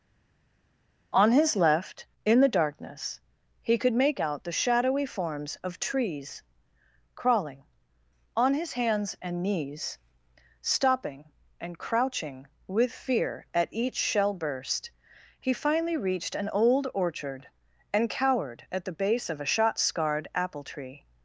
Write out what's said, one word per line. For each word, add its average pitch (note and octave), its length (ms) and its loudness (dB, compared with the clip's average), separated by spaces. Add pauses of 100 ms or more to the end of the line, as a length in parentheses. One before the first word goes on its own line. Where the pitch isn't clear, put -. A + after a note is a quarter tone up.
(1160)
On G#3 140 6
his D4 260 4
left, E3+ 520 2 (180)
in A#3 140 6
the C4+ 80 8
darkness, D3+ 720 -2 (420)
he A#3 160 2
could B3 160 2
make C4+ 260 2
out D3+ 240 -2
the F3 80 -6
shadowy C4 540 0
forms D3+ 560 -4
of F3+ 160 -6
trees; F3 640 -4 (720)
crawling D#3+ 520 0 (720)
on C4 200 4
his D#4+ 160 -4
hands G#3+ 500 -2
and F3 180 -4
knees, D#3 600 -4 (600)
stopping B3+ 680 -2 (300)
and F3 180 -8
crouching E3 680 -2 (180)
with A3+ 260 0
fear E3 640 -2
at E3+ 160 2
each A#3 240 -2
shell G3+ 400 0
burst, D3 560 -6 (500)
he C4 140 0
finally E4 420 0
reached F#3 380 -2
an G3 160 -4
old B3 460 4
orchard, D3 520 -4 (440)
and A3 180 2
cowered G3 640 0
at F#3 120 -4
the F3 140 -8
base G3+ 320 0
of D3 100 -4
a C#3+ 120 -2
shot A3 320 0
scarred D#3 520 -2
apple F3+ 300 -4
tree. C3 420 -12 (200)